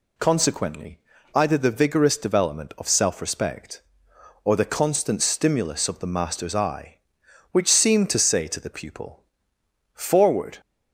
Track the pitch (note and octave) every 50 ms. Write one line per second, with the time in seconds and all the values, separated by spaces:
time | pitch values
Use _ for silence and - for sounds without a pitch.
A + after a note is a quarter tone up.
0 | _ _ _ _ - E3 E3 D#3+ - C#3+ - - G#2 E2 D2 D2 - - - _
1 | _ _ _ _ _ _ - C#3 D3+ D3+ D#3 C#3+ C3 B2 A2 A#2+ D3+ C#3+ D3 D#3+
2 | D3+ C#3+ - - - G#2+ G#2+ G#2 F#2 D#2+ D2 D#2 D2+ - - - - - - -
3 | G#2+ F#2 - - - - - - A2 E2 A#1+ - - - - - _ _ _ _
4 | _ _ _ - - - _ _ _ G#2 G#2+ G#2 G#2 - - - D3+ D3+ D3 -
5 | - - A2 - - - - - - D#3 D3+ B2 F#2+ D#2 D2 - - - F2+ -
6 | - F2+ F2+ F2 F2 E2 - - F2 E2+ F2 G#2 G#2 F2 C#2 C#2 D2 - _ _
7 | _ _ _ _ _ _ - - _ _ - F#3 F#3 - - - - A3 A3 G#3+
8 | G3+ - - - - - - F#3+ D#2+ D2+ - - - - - - - D#2 - -
9 | - - - _ _ _ _ _ _ _ _ _ _ _ _ _ _ _ _ -
10 | - - - F#3 G#3 F#3+ C3 F#2+ D#2 - - - _ _ _ _ _ _